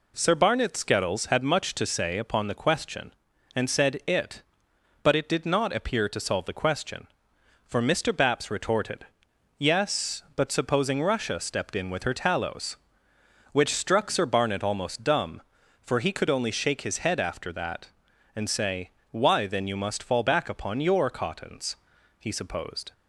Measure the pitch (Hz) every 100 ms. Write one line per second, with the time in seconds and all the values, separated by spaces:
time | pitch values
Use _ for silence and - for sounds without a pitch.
0 | _ - - 165 185 247 233 - - 107
1 | 90 101 - 127 131 180 - - 107 -
2 | 87 92 113 110 104 98 151 156 - 107
3 | - _ _ _ _ 131 127 - 139 139
4 | - 180 - - _ _ _ _ _ _
5 | 151 151 151 160 165 185 226 110 - 120
6 | 104 107 - 98 90 - 156 147 - -
7 | - _ _ _ _ _ _ 123 120 175
8 | - 185 131 117 - 104 - 113 - -
9 | - _ _ _ _ _ 143 175 202 -
10 | - - - - 139 - 139 143 135 135
11 | 165 220 - 87 - 104 - 101 92 92
12 | 127 127 185 170 92 - - - _ _
13 | _ _ _ _ _ 139 147 - - 190
14 | 208 - 151 117 117 98 101 101 90 -
15 | 131 147 85 82 _ _ _ _ - 123
16 | 175 - 170 135 117 - 147 143 113 -
17 | 160 170 90 - 90 87 85 82 - _
18 | _ _ _ - 107 - 101 92 90 _
19 | _ 117 139 185 101 98 98 98 101 -
20 | - 120 113 165 - - 98 117 160 190
21 | 131 - 82 - - - - - _ _
22 | _ _ 110 - 98 87 - - - _